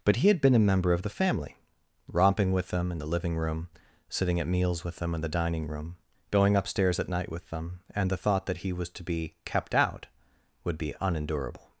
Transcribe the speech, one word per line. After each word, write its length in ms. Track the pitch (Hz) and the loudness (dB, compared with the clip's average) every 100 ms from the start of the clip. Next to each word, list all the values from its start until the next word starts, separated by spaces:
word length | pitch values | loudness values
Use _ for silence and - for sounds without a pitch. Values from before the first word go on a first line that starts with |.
But 140 | - 104 | 2 4
he 100 | 185 | 4
had 120 | 180 | 4
been 140 | 139 | 6
a 40 | 120 | 6
member 340 | 104 95 90 | 6 4 4
of 100 | 87 | 2
the 60 | 101 | 0
family, 460 | - 190 107 73 - _ _ _ _ - | -2 0 0 -6 -12 _ _ _ _ -4
romping 440 | 87 95 98 95 | 2 4 4 2
with 180 | 92 - | 0 0
them 220 | 90 90 | -2 -2
in 60 | 85 | -4
the 80 | |
living 320 | 78 85 85 82 | -2 -2 0 0
room, 320 | 80 80 87 - _ _ _ | -2 -2 -6 -14 _ _ _
sitting 300 | - 90 87 | -2 0 0
at 80 | 76 | 0
meals 360 | 90 90 85 | 0 0 0
with 140 | 87 - | -6 -4
them 160 | 85 | -4
in 80 | 82 | -2
the 80 | 78 | -2
dining 380 | 87 85 82 78 | -2 -2 -2 -4
room, 300 | 76 80 87 _ _ _ | -6 -8 -12 _ _ _
going 240 | 101 98 | 2 4
upstairs 440 | 101 - - 92 90 | 4 0 0 0 0
at 100 | - | -2
night 220 | 90 - | -4 -4
with 180 | 85 - | -8 -6
them, 320 | 85 82 90 _ | -6 -6 -10 _
and 160 | 104 95 | -2 0
the 80 | 92 | 0
thought 280 | 107 95 - | 0 0 -2
that 100 | 87 | -4
he 160 | 95 | -4
was 160 | 90 87 | -4 -6
to 140 | - | -8
be 320 | 87 82 80 _ | -4 -4 -4 _
"kept 300 | - 95 - | -4 -4 -2
out" 320 | 127 113 - - _ _ _ _ _ | -2 -2 -4 -18 _ _ _ _ _
would 140 | 90 80 | -6 -4
be 180 | 76 - | -6 -4
unendurable. 680 | 92 82 76 76 64 - - _ | -2 -2 -2 -4 -4 -10 -20 _